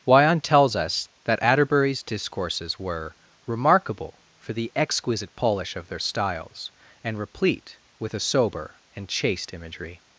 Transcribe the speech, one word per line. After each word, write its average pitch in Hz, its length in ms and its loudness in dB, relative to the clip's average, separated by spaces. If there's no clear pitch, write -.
Wyon 147 360 6
tells 139 340 6
us 78 340 -4
that 113 160 2
Atterbury's 139 600 2
discourses - 760 -6
were 82 360 -6
'remarkable 120 760 0
for - 140 -10
the 113 220 -4
exquisite 117 600 -2
polish 101 400 0
of 90 120 -10
their 87 120 -8
styles - 720 -6
and 110 140 -4
replete - 600 -2
with 110 160 -6
a 104 60 -4
sober 98 560 0
and 98 120 -10
chaste - 440 -2
imagery.' 85 500 -12